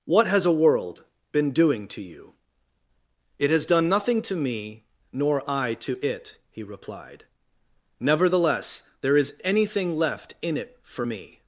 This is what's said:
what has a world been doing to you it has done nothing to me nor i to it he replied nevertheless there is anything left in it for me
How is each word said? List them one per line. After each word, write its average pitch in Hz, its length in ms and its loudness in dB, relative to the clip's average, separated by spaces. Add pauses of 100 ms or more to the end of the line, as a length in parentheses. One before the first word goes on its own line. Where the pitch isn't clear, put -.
what 196 220 4
has 196 180 2
a 175 60 4
world 139 540 2 (260)
been 147 200 2
doing 123 380 2
to - 120 -12
you 80 320 -16 (1040)
it 143 100 2
has 156 160 2
done 165 240 4
nothing 220 340 2
to 190 120 -4
me 110 480 -6 (280)
nor 139 360 -2
i 135 260 -2
to 127 300 -4
it 113 340 -6 (120)
he 113 120 -12
replied 95 640 -14 (760)
nevertheless 156 840 0 (180)
there 139 160 2
is 143 280 0
anything 190 520 0
left 147 460 -4
in 165 140 -4
it 107 260 -8
for - 240 -6
me 101 320 -8 (100)